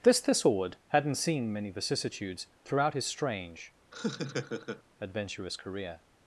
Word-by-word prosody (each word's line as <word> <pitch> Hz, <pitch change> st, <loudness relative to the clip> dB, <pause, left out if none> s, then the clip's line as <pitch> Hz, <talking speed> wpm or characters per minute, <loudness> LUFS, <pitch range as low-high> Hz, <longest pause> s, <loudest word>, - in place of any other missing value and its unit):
This 245 Hz, 0 st, +10 dB
Thistlewood 100 Hz, -, +4 dB
hadn't 145 Hz, -2 st, +4 dB
seen 125 Hz, -8 st, +1 dB
many 105 Hz, -1 st, -4 dB
vicissitudes 95 Hz, 0 st, -2 dB, 0.2 s
throughout 145 Hz, +2 st, +3 dB
his 135 Hz, -4 st, 0 dB
strange, 95 Hz, -, -3 dB, 1.3 s
adventurous 100 Hz, -2 st, -5 dB
career. 95 Hz, -4 st, -8 dB
105 Hz, 105 wpm, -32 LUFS, 95-145 Hz, 1.3 s, This